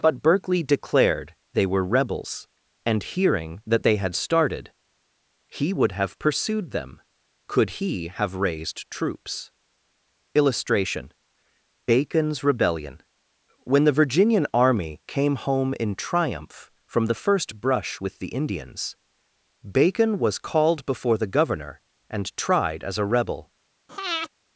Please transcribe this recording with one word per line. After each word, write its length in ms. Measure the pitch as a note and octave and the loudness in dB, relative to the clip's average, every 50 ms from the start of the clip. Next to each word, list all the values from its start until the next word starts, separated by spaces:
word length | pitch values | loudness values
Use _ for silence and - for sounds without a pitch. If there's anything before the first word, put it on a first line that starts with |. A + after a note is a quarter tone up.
But 220 | - D#3+ C#3+ A#2+ - | 4 2 2 4 2
Berkeley 400 | D3+ F3+ G3+ - - F#3 F3+ D#3 | 2 2 4 2 0 0 0 2
declared 720 | - D3 - - - - C#3 A#2+ F#2+ D#2 D2 D2 - - _ _ _ _ | 2 0 0 0 0 4 4 4 4 2 0 -6 -12 -16 _ _ _ _
they 140 | A#2 G2 | 0 2
were 180 | F#2 F#2+ F#2+ F#2 | 2 2 0 2
rebels, 640 | F2+ A2 C3 C#3 G#2+ F#2 - - - - - - _ _ _ _ _ _ _ _ | 2 2 0 2 0 -4 -6 -6 -8 -12 -12 -14 _ _ _ _ _ _ _ _
and 160 | A#2 A2 G#2+ - | 0 0 0 -2
hearing 580 | - - F3+ F#3+ F3 A2+ E2+ D#2+ D#2+ E2 G#2 _ | -4 -4 0 2 2 2 0 -2 -6 -10 -12 _
that 160 | G#2+ A2+ A2+ - | 0 0 2 4
they 140 | A#2+ G#2+ | 2 2
had 180 | G2+ G2+ F#2 E2+ | 2 0 -4 -4
started, 560 | - - - E3 E3 D#3+ A#2+ E2+ C2+ C2 - _ _ _ _ _ _ _ _ _ _ _ _ _ _ _ | -4 -4 0 2 2 2 0 -2 -6 -8 -14 _ _ _ _ _ _ _ _ _ _ _ _ _ _ _
he 260 | _ - - C#3 F3 | _ -6 -4 -2 -2
would 200 | G3 D3 B2 G#2+ | 2 2 2 2
have 260 | F#2 G2+ G2 F#2+ - | 2 0 -2 -2 -4
pursued 540 | _ - D3+ C#3+ - - - G#3+ G#3+ F#3+ B2+ | _ -2 0 0 0 -4 -2 -4 -4 -4 -4
them, 300 | G#2 F2+ C2+ C2 - - _ _ _ _ _ _ _ _ _ | -6 -6 -6 -6 -16 -20 _ _ _ _ _ _ _ _ _
could 340 | - - B2+ A2+ G2+ - - | -2 2 2 2 2 0 -6
he 260 | G3 G3 B2+ F2+ E2 | -4 -4 -2 -4 -6
have 280 | E2+ - - G#2+ F#2+ F#2 | -8 -4 -4 -4 -4 -2
raised 540 | F#2 G2 F2+ E2 D#2 D#2+ - - - - _ | -2 -2 -2 -2 -4 -8 -10 -10 -12 -14 _
troops. 600 | - - E3 C#3+ E2+ - _ - - - - - _ _ _ _ _ _ _ _ _ _ _ _ _ _ _ _ _ | -8 -6 -4 -4 -6 -8 _ -12 -12 -12 -12 -16 _ _ _ _ _ _ _ _ _ _ _ _ _ _ _ _ _
Illustration: 760 | D3 D3 C#3 B2 - - - A#2 G#2 F#2+ - - D#2 C2 C#2 _ _ _ _ _ _ _ _ _ _ _ _ _ _ _ | 2 2 2 2 0 -2 0 0 0 0 -2 -4 -8 -8 -12 _ _ _ _ _ _ _ _ _ _ _ _ _ _ _
Bacon's 580 | - A#2 B2+ D3 _ - D#3+ D#3 D3+ D3+ - - | 2 2 2 2 _ 0 0 0 0 -4 0 0
Rebellion. 560 | C#3+ C3+ G#2+ A2 F2 E2+ D#2+ D2 C#2 C2 - - _ _ _ _ _ _ _ _ _ _ _ _ | 0 2 2 2 0 0 -2 -6 -10 -14 -16 -20 _ _ _ _ _ _ _ _ _ _ _ _
When 180 | - C3+ C#3+ D3+ | 2 2 4 6
the 140 | D3+ C3 | 4 6
Virginian 500 | C#3+ D3+ C3+ A#2 D#3+ G3+ A3+ A#3 G3 D3 - - | 4 2 4 4 4 4 4 4 2 0 2 2
army 480 | A#2+ B2 C3 B2+ G2+ E2+ D#2 D2+ - _ | 4 4 4 4 2 -2 -4 -8 -12 _
came 300 | - - C#3 C#3+ C#3+ C#3+ | -6 -2 0 0 0 0
home 380 | B2 - C#3+ C3+ C3+ C3+ C3+ C3+ | -2 -2 -2 0 0 0 -2 -2
in 180 | - A2 G#2+ G2 | -2 -2 -4 -2
triumph 760 | - - - - F3 E3+ C#3 F2 D2+ D#2 _ - - - _ _ _ _ | -4 -6 -2 -2 0 0 0 -4 -6 -10 _ -18 -20 -20 _ _ _ _
from 220 | _ - A#2+ A2+ | _ 0 0 2
the 120 | G#2+ A2+ - | 2 0 -2
first 420 | - G3+ G3+ F#3 - - A2 G#2 | 0 0 0 0 -2 -6 -12 -6
brush 400 | A2 C3 C3 G#2+ - - - - | -2 0 0 0 -2 -6 -8 -6
with 200 | F#2+ F#2+ _ _ | -6 -6 _ _
the 80 | - - | -10 -6
Indians, 680 | - B2+ D#3 C3+ G2 D2+ C2 B1+ D2+ F#2 - - - _ _ _ _ _ _ _ _ _ _ _ _ _ - G#2 | -4 -4 -2 -2 -4 -6 -6 -10 -10 -10 -10 -10 -12 _ _ _ _ _ _ _ _ _ _ _ _ _ -18 -2
Bacon 520 | F#2 C3 D3+ F3+ - - A3+ A3+ G#3+ E3+ | 2 4 4 4 4 2 0 0 2 0
was 180 | B2 G#2+ - - | 0 0 0 -2
called 480 | - - - D#3+ D3+ D#3+ E3+ D3 - | -10 -2 0 2 4 4 2 0 -2
before 320 | - C3 - - A#2+ A2+ G2 | -6 -6 -2 2 0 2 2
the 140 | A2 G2 | 0 0
governor 500 | F#2 C#3 D#3+ C3+ G#2 D#2+ D2 C#2+ C2+ _ _ _ _ _ _ _ | 2 0 2 2 -2 -6 -6 -12 -14 _ _ _ _ _ _ _
and 280 | - G#2 G2 - _ | -6 -4 -4 -4 _
tried 480 | - - - F#3 D#3+ G2+ D#2+ D#2+ E2 - | -6 -2 0 0 2 2 -2 -4 -4 -6
as 160 | F#2 F2+ G2+ | -6 -4 -2
a 60 | G#2 | 0
rebel. 440 | G2+ A#2 B2 A2+ F#2+ D2+ D2+ E2 _ _ _ _ _ _ _ _ _ - - F#4+ F4+ E4+ D#4+ E4 - _ _ _ _ _ | 0 0 0 0 -2 -6 -8 -10 _ _ _ _ _ _ _ _ _ -14 -10 -6 -6 -6 -6 -6 -10 _ _ _ _ _